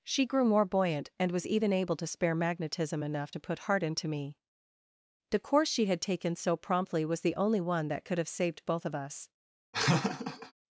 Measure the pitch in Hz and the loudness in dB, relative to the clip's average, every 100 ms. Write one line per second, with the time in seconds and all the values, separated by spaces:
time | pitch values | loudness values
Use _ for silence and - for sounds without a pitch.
0 | - - 254 269 240 208 196 190 185 151 | -2 0 2 4 4 4 4 2 2 0
1 | - _ 180 175 - 220 214 185 180 170 | -4 _ 0 0 0 2 2 2 0 -2
2 | 160 - 170 165 170 175 156 - 156 151 | -2 0 0 2 0 -2 -4 -2 -2 -2
3 | 147 147 143 - - 165 - 196 160 160 | -2 -4 -6 -8 -6 -6 0 0 0 -2
4 | 156 147 143 - _ _ _ _ _ _ | -4 -4 -6 -12 _ _ _ _ _ _
5 | _ _ _ 208 - 285 311 - 202 175 | _ _ _ -2 2 2 2 2 2 0
6 | - 180 175 170 185 170 - 180 185 165 | 0 -2 -2 -2 0 -2 0 0 0 -2
7 | 156 165 180 - 208 220 175 175 151 147 | 0 0 0 2 2 2 0 -2 -2 -6
8 | - 170 160 - 175 - - 165 165 147 | -2 -2 -2 -2 -2 -2 -4 -2 -2 -6
9 | 139 - - _ _ _ _ - - 165 | -8 -12 -16 _ _ _ _ -2 2 2
10 | - - 254 - - _ _ | 2 -6 -10 -12 -18 _ _